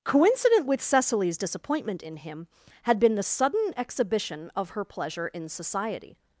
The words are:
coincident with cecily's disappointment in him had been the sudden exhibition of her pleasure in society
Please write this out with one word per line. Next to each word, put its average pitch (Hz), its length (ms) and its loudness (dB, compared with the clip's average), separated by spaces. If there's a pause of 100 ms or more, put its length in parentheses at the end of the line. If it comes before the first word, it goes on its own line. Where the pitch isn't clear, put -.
coincident 427 600 4
with 269 160 0
cecily's 202 560 2
disappointment 202 640 -4
in 160 160 -12
him 151 300 -12 (360)
had 233 160 4
been 226 160 6
the 202 80 0
sudden 349 540 0
exhibition 190 760 -4
of 196 160 -4
her 208 120 -6
pleasure 165 440 -8
in 165 200 -10
society 180 720 -8 (240)